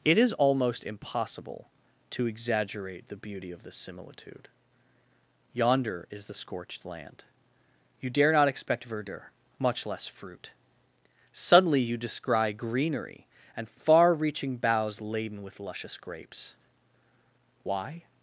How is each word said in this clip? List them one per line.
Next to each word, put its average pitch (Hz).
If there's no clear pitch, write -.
It 160
is 233
almost 135
impossible -
to 123
exaggerate 107
the 104
beauty 98
of 87
this -
similitude. -
Yonder 117
is 101
the -
scorched -
land. 85
You 131
dare 143
not 151
expect -
verdure, 107
much 127
less 98
fruit. -
Suddenly 175
you 120
descry 113
greenery, 113
and 113
far 170
reaching 147
boughs 110
laden 107
with 98
luscious 90
grapes. -
Why? 98